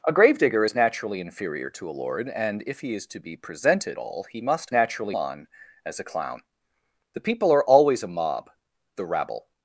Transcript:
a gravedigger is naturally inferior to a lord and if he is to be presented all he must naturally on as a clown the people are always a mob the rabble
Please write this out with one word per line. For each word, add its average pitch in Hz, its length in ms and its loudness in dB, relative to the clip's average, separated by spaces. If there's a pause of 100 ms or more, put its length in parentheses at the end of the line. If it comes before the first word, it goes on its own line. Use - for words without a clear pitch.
a 165 40 2
gravedigger 151 540 4
is 107 140 0
naturally 113 420 0
inferior 82 520 -8
to - 180 -12
a 71 100 -10
lord 69 300 -6
and 107 400 -6
if 139 120 -12
he 120 140 -6
is 98 120 -10
to - 120 -16
be 82 160 -14
presented 139 640 -2
all - 340 -10
he 113 100 -12
must 143 320 -4
naturally 113 420 0
on 71 320 -6 (360)
as 80 140 -10
a 95 60 -10
clown 64 380 -8 (720)
the - 60 -10
people 220 320 0
are 143 120 6
always 135 400 8
a 101 40 -10
mob 80 440 -4 (440)
the 95 100 -8
rabble 69 420 -6 (160)